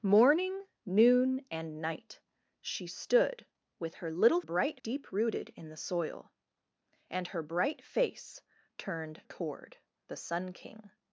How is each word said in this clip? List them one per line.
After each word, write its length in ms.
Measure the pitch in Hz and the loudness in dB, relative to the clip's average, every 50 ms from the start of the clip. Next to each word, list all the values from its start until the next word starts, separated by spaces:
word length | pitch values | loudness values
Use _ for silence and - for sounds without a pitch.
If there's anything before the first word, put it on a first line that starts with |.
| - | 4
Morning, 600 | 190 196 214 233 269 311 339 370 370 381 392 392 _ _ _ _ | 6 6 8 8 8 6 4 0 -2 -4 -8 -10 _ _ _ _
noon, 580 | - 185 202 226 247 247 247 254 262 262 262 - _ | 0 4 6 6 8 6 6 4 2 -2 -4 -6 _
and 280 | 165 160 165 160 156 151 | -8 -8 -8 -8 -8 -6
night 420 | 160 160 160 - _ _ - - _ _ _ _ _ _ _ _ | -6 -6 -6 -6 _ _ -20 -20 _ _ _ _ _ _ _ _
she 280 | _ - - - 180 | _ -10 -8 -8 -10
stood 580 | 170 - - - _ 247 240 180 - - - - _ _ _ _ _ _ | -10 -12 -14 -2 _ 4 4 4 4 -2 -10 -16 _ _ _ _ _ _
with 180 | _ 170 165 - | _ -6 -6 -6
her 160 | - 190 160 | -6 -8 -6
little 300 | 160 170 208 247 320 359 | 0 4 4 4 4 4
bright 400 | 339 - 165 175 214 311 294 - | -2 0 0 0 0 0 -4 -6
deep 300 | - 214 247 277 - - | -6 -6 -6 -6 -6 -4
rooted 400 | - 196 226 233 - - - - _ | -2 -2 0 0 -2 -4 -6 -8 _
in 120 | - 165 156 | -12 -12 -12
the 80 | 156 | -12
soil, 560 | 156 - - 180 175 165 151 - - - - _ _ _ _ _ _ _ _ _ _ _ _ _ _ _ _ | -12 -8 -4 -2 -2 -2 -4 -6 -10 -14 -18 _ _ _ _ _ _ _ _ _ _ _ _ _ _ _ _
and 180 | - 185 180 | -6 -6 -6
her 140 | - - 175 | -4 -6 -6
bright 400 | 156 147 165 175 190 294 302 - | -6 -4 0 0 0 0 -2 -6
face 600 | - - - 240 175 - - - - - - - _ _ _ _ _ _ _ | -16 -4 0 2 2 2 0 -10 -20 -18 -20 -20 _ _ _ _ _ _ _
turned 440 | - - 202 170 165 160 156 156 - | -12 -8 -8 -6 -6 -6 -8 -10 -14
toward 560 | _ _ - - 175 156 139 - - - - _ _ _ _ _ _ | _ _ -10 -6 -6 -6 -6 -8 -14 -20 -20 _ _ _ _ _ _
the 100 | _ 139 | _ -14
sun 340 | - - - 170 175 185 185 | -14 -8 -6 -6 -4 -4 -6
king. 380 | 180 - - - - 220 208 196 _ _ _ _ | -10 -14 -18 -18 -18 -18 -20 -20 _ _ _ _